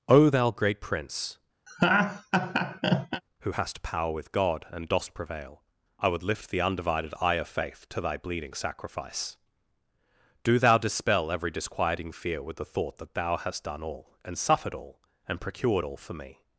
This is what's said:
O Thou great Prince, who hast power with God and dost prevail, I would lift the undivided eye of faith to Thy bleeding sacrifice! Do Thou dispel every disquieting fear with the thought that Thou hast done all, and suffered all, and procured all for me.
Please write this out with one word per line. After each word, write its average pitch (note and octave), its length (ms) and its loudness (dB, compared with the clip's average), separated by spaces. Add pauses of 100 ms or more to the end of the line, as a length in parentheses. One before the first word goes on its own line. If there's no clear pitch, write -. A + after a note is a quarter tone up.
O D3 220 10
Thou B2 220 4
great G#2 300 2
Prince, - 560 -6 (2000)
who G2 100 -4
hast - 320 -4
power E2 280 -2
with D#2 200 -8
God F2+ 400 0
and E2+ 160 -8
dost - 260 0
prevail, D2+ 480 -10 (380)
I G2+ 80 2
would E2+ 160 0
lift G#2 260 -4
the F2+ 120 -2
undivided E2+ 600 0
eye F2 140 4
of D2+ 120 -4
faith - 420 -8
to - 120 -6
Thy D#2 160 -4
bleeding D#2+ 360 -6
sacrifice! - 840 -8 (1040)
Do A#2+ 140 6
Thou A#2 200 8
dispel G2+ 540 0
every E2+ 200 -2
disquieting E2 600 -4
fear D#2+ 300 -6
with D#2 140 -10
the - 100 -8
thought D#2 320 -4
that - 160 -14
Thou E2+ 240 -2
hast - 260 -8
done D#2 200 -8
all, D2+ 420 -10
and F2+ 120 -8
suffered - 360 0
all, C#2 260 -14 (280)
and F2 120 -6
procured F#2+ 460 0
all C#2+ 140 -8
for - 160 -14
me. C#2 260 -12 (200)